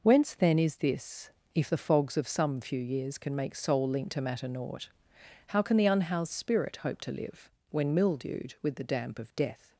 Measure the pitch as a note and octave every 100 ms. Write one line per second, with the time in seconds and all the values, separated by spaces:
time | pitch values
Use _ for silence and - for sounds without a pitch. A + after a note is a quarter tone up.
0 | G#3+ C#4 D4 - F3 D#3+ D#3+ - C#3+ C3
1 | - - - _ _ - C#3+ E3 - D3+
2 | C#3+ - C#3 - D3+ C3 - C3 B2 C3+
3 | C3+ C#3 D3 C#3 C3 - - C3+ C3+ C3+
4 | - D3 B2+ B2+ B2+ B2+ B2 C3 - _
5 | _ _ - - - G#3 G#3 A3 G3+ G3
6 | E3+ F3 E3+ - - A3+ - - C#3+ -
7 | - - - - - _ _ D3+ C#3+ D#3+
8 | G3 C#3+ - - - - D3+ C3+ B2 C3
9 | A#2+ B2 A2 - C3+ - -